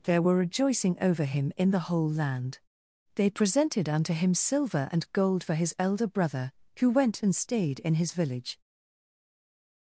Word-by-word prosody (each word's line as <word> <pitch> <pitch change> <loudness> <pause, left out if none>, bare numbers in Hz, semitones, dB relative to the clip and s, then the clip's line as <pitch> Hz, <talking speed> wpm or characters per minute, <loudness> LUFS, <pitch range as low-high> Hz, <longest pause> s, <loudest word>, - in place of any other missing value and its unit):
There 175 -3 +3
were 180 +1 +4
rejoicing 190 +1 +1
over 175 -4 +2
him 140 +1 -2
in 185 0 +3
the 195 - +2
whole 170 -2 -1
land. 135 -4 -4 0.6
They 205 -2 +3
presented 215 - +1
unto 155 +3 0
him 180 +3 +2
silver 185 - +1
and 165 -2 -2
gold 190 -3 +1
for 170 - -3
his 170 -1 -1
elder 200 +5 0
brother, 150 -10 -3 0.3
who 250 0 +4
went 235 -4 +2
and 190 -3 +3
stayed 170 - -2
in 160 -1 0
his 170 0 0
village. 130 -8 -4
175 Hz, 165 wpm, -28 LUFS, 155-200 Hz, 0.6 s, were